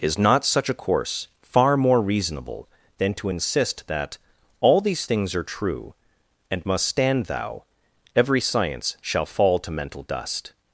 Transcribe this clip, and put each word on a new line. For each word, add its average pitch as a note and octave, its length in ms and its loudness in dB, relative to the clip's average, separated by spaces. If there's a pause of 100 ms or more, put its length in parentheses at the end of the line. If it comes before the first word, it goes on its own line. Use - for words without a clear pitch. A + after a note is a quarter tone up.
Is D#2 160 -2
not G#2+ 260 4
such - 240 0
a C3 60 -2
course - 540 -2 (160)
far C3+ 340 4
more B2+ 240 4
reasonable D#2+ 680 -4 (300)
than G2 160 0
to - 160 -4
insist - 600 -2
that D2 300 -6 (440)
all C#3+ 180 8
these G3+ 260 -2
things G2+ 320 -2
are E2+ 80 0
true B1+ 520 -6 (560)
and F#2 140 -4
must F#2+ 200 0
stand C3 400 0
thou A#1 380 -8 (520)
every B2+ 240 4
science D#2+ 600 -2
shall D#2+ 240 -2
fall F#2 340 2
to F2 120 -8
mental C#2+ 360 -6
dust? - 440 -8 (240)